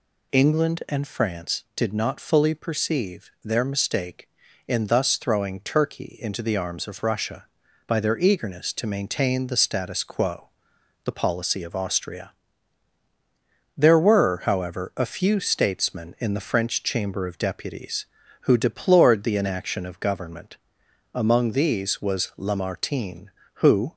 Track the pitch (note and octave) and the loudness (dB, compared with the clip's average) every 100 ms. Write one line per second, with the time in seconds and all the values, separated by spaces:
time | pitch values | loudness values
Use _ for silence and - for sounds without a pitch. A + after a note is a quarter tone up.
0 | _ _ _ C3 C#3+ D#3 E3 E3 - C#3 | _ _ _ 4 4 4 0 -2 -4 -4
1 | C#3+ - G2+ E2+ - - _ - A2 G#2+ | -4 -2 -2 -2 -6 -8 _ -4 -2 0
2 | A2+ - - D#3 D3+ D#3 - D3+ - D3+ | -2 -4 2 2 4 -2 -6 -6 -2 -2
3 | G2 F2+ - _ G#2 A2+ C3+ C3+ - G#2+ | -4 -10 -18 _ -2 0 0 -2 -2 -2
4 | F2+ - - _ _ _ - A#2+ G#2 A#2+ | -4 -12 -20 _ _ _ -2 -2 4 2
5 | C3 - - G#2+ G2 F#2+ - - - - | 2 -2 0 0 0 -6 -2 0 0 -4
6 | - - A2 G2+ A2 G#2 F2 E2+ - G2 | -14 -8 -6 -4 -2 -2 -2 -6 -10 -4
7 | A2+ G#2+ - - _ _ _ _ - A2+ | -2 -2 -6 -10 _ _ _ _ -2 0
8 | G#2+ A2+ F3+ G3+ G2+ F2+ - - A2 G2+ | 2 2 2 2 -2 -8 -8 -6 -4 -4
9 | G2 - C3 B2+ B2+ B2+ - G2 F#2 F#2 | -4 -2 0 0 -2 -2 0 -2 -4 -8
10 | - - F#2+ E2+ _ _ _ _ _ _ | -8 -2 -2 -2 _ _ _ _ _ _
11 | - - G2 F2 F2 G2 E2+ F#2+ F#2 - | -8 -2 -2 -2 -4 -4 -4 -4 -2 -4
12 | - F2+ F#2 _ _ _ _ _ _ _ | -4 -12 -14 _ _ _ _ _ _ _
13 | _ _ _ _ _ _ _ - D3+ E3 | _ _ _ _ _ _ _ 4 6 8
14 | F3 A3 G#2+ F2+ - G2 F2+ F2 F#2 - | 6 6 4 2 0 0 -2 -6 -8 -4
15 | B2 - F#3 G#3+ - - G#2+ F#2+ - F2 | -4 0 0 0 -2 0 0 0 -6 -6
16 | E2 - A2 G2+ - A#2+ A2+ - - A#2 | -14 -6 -2 -2 0 0 0 -4 -4 -4
17 | G#2 G2 F#2 - G2 - F#2+ - - - | -4 -4 -6 -2 -4 -4 -10 -10 -10 -10
18 | - _ _ _ - A#2+ A#2 - - F3+ | -12 _ _ _ 2 2 2 -2 6 8
19 | C#3 G#2+ G#2+ G2+ G2 F#2 - - F2+ F2+ | 8 6 2 0 -2 -4 -6 -8 -8 -4
20 | G#2 F#2+ E2+ E2 - - _ _ _ _ | -4 -2 -6 -12 -16 -20 _ _ _ _
21 | _ C3 A2 A#2+ A#2+ A2 D#3+ G#2+ G2 - | _ -2 2 2 2 0 0 -2 -4 -4
22 | G2+ F#2+ - - G2 G2+ F#2 F2+ - C#3 | -2 -2 -4 -6 -4 -2 -4 -6 -6 -4
23 | G2 F2 F2 _ _ - D3+ G2+ C3+ | -4 -10 -18 _ _ 4 4 6 2